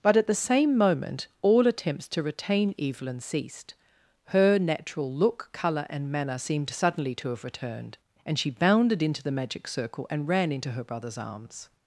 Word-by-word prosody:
But 210 +2 +6
at 220 - +5
the 215 - +3
same 265 +6 +4
moment 185 - +2
all 225 +5 +7
attempts 175 -9 -1
to 165 - -2
retain 200 +6 0
Evelyn 130 -3 -5
ceased 125 - -7 0.5
her 195 +1 +6
natural 155 -5 -3
look, 215 - 0
colour, 155 -4 -1
and 140 -1 -6
manner 140 -3 -3
seemed 145 +2 -3
suddenly 150 0 0
to 125 - -6
have 120 - -7
returned, 115 - -9 0.3
and 155 - -2
she 145 - +1
bounded 205 - +4
into 155 -2 0
the 145 - -3
magic 130 -2 -5
circle, 120 -4 -6
and 150 -1 -3
ran 180 -3 +2
into 135 -1 -5
her 125 +1 -7
brother's 115 -1 -9
arms. 110 +1 -11
150 Hz, 175 wpm, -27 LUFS, 130-195 Hz, 0.5 s, all